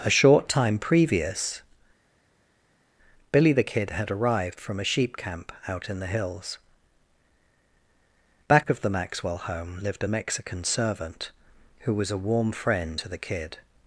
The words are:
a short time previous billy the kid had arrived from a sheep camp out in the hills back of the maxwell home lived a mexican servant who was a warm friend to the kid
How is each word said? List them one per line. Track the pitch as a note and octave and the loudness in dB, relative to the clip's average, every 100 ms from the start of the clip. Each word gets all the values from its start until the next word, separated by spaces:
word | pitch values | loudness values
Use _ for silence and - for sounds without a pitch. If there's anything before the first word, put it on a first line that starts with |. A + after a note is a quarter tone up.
a | A2 | 2
short | - C#3 C#3+ - | 6 8 8 6
time | C#3+ A#2 G#2 | 2 2 0
previous | - E3+ D#3+ F#2+ D#2 G2 - - _ _ _ _ _ _ _ _ _ _ _ _ _ _ _ _ _ | 2 4 4 2 0 -4 -8 -8 _ _ _ _ _ _ _ _ _ _ _ _ _ _ _ _ _
billy | C#3 D#3+ | 4 6
the | C3+ | 4
kid | A2 A#2 G2+ | 2 -2 -2
had | - G#2 | -4 -4
arrived | G2+ A#2+ A2+ F2+ - | 0 2 2 -2 -6
from | - G2 | -8 -6
a | |
sheep | F#2+ - B2 - | -2 0 -2 -2
camp | G2 E2+ - - - | -8 -8 -12 -12 -8
out | F#2 - | -8 -6
in | F#2+ | -6
the | F#2+ | -4
hills | A2 F#2 F#2 - - _ _ _ _ _ _ _ _ _ _ _ _ _ _ _ _ _ _ _ | -4 -4 -6 -12 -14 _ _ _ _ _ _ _ _ _ _ _ _ _ _ _ _ _ _ _
back | D3 - | 4 4
of | C#3 | -2
the | G#2+ | 0
maxwell | F#2+ F2+ - F#2 F2 | -2 -4 -6 -6 -6
home | - E2+ F2 F2+ | -6 -8 -8 -6
lived | G2+ - | -6 -4
a | G2+ | -4
mexican | A2 - - - F2+ | -2 -4 -8 -6 -6
servant | F2 - A2+ G2 E2 - - _ _ - - _ | -4 0 0 -2 -8 -10 -14 _ _ -20 -20 _
who | - | -2
was | G#2 G2+ | 0 0
a | G#2 | -2
warm | G2 A2+ A2+ | 0 2 0
friend | G#2+ - G2 D#2+ D#2+ | 0 0 0 -2 -8
to | - | -8
the | F2 | -12
kid | - F#2 D#2 - _ _ | -6 -6 -6 -14 _ _